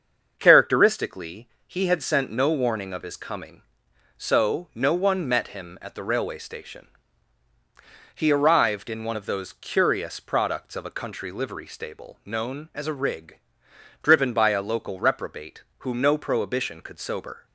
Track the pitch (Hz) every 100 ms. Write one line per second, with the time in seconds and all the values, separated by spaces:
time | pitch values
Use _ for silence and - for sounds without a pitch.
0 | _ _ _ _ 180 151 - 127 208 -
1 | 113 95 85 95 - _ _ 180 185 175
2 | - 143 127 113 139 151 123 110 95 92
3 | - - - 101 80 85 _ _ _ _
4 | _ _ - 127 107 143 175 110 135 175
5 | 196 190 143 123 - 101 87 90 101 -
6 | 101 120 95 78 - 80 - - - _
7 | _ _ _ _ _ _ _ _ - -
8 | - - 156 143 147 165 113 104 - 110
9 | 113 110 101 98 92 - - 190 175 107
10 | 85 - - 131 104 80 _ 98 87 -
11 | 113 101 95 98 123 87 76 - 80 -
12 | 57 - 101 113 120 135 160 - 147 143
13 | 131 85 82 - _ _ _ - - _
14 | - 151 131 113 107 101 101 113 104 92
15 | 120 - 90 80 78 - _ _ 131 120
16 | 143 151 - 123 101 127 - 82 - -
17 | - 104 80 - _